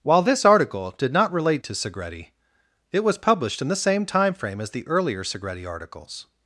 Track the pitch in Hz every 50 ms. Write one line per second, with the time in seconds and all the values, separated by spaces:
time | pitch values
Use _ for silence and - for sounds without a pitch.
0 | _ 147 160 180 175 240 277 - - 202 214 208 147 - - 98 95 92 - -
1 | 139 123 139 180 220 208 175 170 156 160 156 135 - - 104 - - 107 87 95
2 | 87 85 85 82 85 _ _ _ _ _ _ _ _ _ _ _ _ _ - 190
3 | 220 214 - - - 220 226 180 127 107 - - 135 143 196 190 - 196 196 202
4 | 208 196 - 190 196 196 185 - - 104 98 101 110 104 - 127 - - 160 185
5 | 185 151 104 92 92 - - 98 95 95 90 90 90 87 85 82 82 - - 80
6 | 73 - - - - _ _ _ _